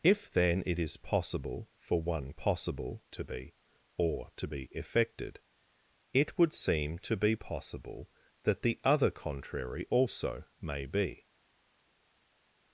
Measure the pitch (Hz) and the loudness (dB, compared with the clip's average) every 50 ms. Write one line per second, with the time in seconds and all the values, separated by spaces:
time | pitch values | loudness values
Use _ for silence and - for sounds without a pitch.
0 | - 180 208 - - - - 90 90 87 87 92 - 87 85 85 82 73 - - | 6 6 4 4 0 0 2 4 4 6 4 2 2 0 0 0 0 -2 -4 -10
1 | - - - 95 85 - - 78 67 69 62 - 107 _ _ _ - - 90 85 | -4 0 0 0 0 0 -4 -4 -4 -4 -6 -6 -8 _ _ _ -2 0 0 0
2 | 80 85 82 78 67 69 71 - - 101 92 - - 87 76 67 64 64 - - | 2 0 -2 -2 -4 -6 -10 -2 0 0 0 2 -2 -4 -4 -4 -6 -6 -6 -8
3 | _ _ - - 80 67 71 64 65 71 _ _ _ _ _ _ _ _ _ - | _ _ -10 -10 -8 -6 -6 -8 -8 -10 _ _ _ _ _ _ _ _ _ 0
4 | 87 82 76 65 58 - _ - - 76 73 69 65 - - 71 69 - - 117 | 0 2 0 -2 -6 -10 _ -8 -6 -4 -4 -6 -6 -6 -8 -10 -10 0 2 2
5 | 117 - _ - 57 53 - - _ _ _ _ _ _ _ _ _ _ _ _ | 2 2 _ -10 -10 -10 -10 -14 _ _ _ _ _ _ _ _ _ _ _ _
6 | _ _ - 135 147 - - - 170 160 - - - - 85 76 73 73 82 90 | _ _ 0 0 0 0 4 2 2 2 2 -2 0 2 2 2 0 -2 -4 -6
7 | - - 113 95 107 107 113 - - - 82 69 - - - 67 64 60 53 55 | -2 -2 0 2 2 2 2 0 -4 -6 -6 -6 -6 -8 -10 -10 -10 -10 -10 -10
8 | 71 _ _ _ _ _ _ _ _ 107 98 - - 120 117 _ - 131 147 143 | -12 _ _ _ _ _ _ _ _ 0 0 2 0 0 0 _ 2 2 4 6
9 | 135 98 - - - 80 71 69 - - - 69 64 62 65 78 - - 113 123 | 4 2 2 0 -6 -4 -4 -4 -6 -6 -6 -4 -4 -4 -4 -6 -2 2 4 4
10 | 131 120 - - - 67 60 64 - _ _ _ - 78 71 71 69 67 - 101 | 4 2 0 -4 -4 -4 -4 -6 -10 _ _ _ -6 -6 -4 -4 -6 -2 0 0
11 | 98 73 57 - _ _ _ _ _ _ _ _ _ _ _ _ _ _ _ _ | 0 0 -2 -10 _ _ _ _ _ _ _ _ _ _ _ _ _ _ _ _
12 | _ _ _ _ _ _ _ _ _ _ _ _ _ _ | _ _ _ _ _ _ _ _ _ _ _ _ _ _